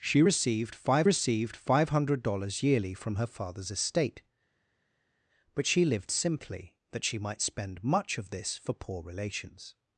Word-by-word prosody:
She 145 Hz, +1 st, +6 dB
received 120 Hz, -, +3 dB
five 150 Hz, +9 st, +4 dB
received 115 Hz, -, +2 dB
five 150 Hz, +4 st, +3 dB
hundred 145 Hz, -3 st, +1 dB
dollars 100 Hz, -2 st, -3 dB
yearly 120 Hz, -10 st, +3 dB
from 105 Hz, +1 st, -6 dB
her 120 Hz, -, -1 dB
father's 95 Hz, -4 st, -8 dB
estate, 100 Hz, -, 0 dB, 1.3 s
but 140 Hz, -, -2 dB
she 175 Hz, -1 st, +5 dB
lived 110 Hz, -10 st, -1 dB
simply, 100 Hz, -, -2 dB
that -, -, -3 dB
she 115 Hz, -, -1 dB
might 105 Hz, +1 st, -7 dB
spend 95 Hz, -3 st, -3 dB
much 190 Hz, -, +1 dB
of 100 Hz, -5 st, -9 dB
this -, -, -4 dB
for -, -, -5 dB
poor 90 Hz, -3 st, -10 dB
relations. 100 Hz, +4 st, -8 dB
115 Hz, 155 wpm, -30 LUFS, 100-140 Hz, 1.3 s, She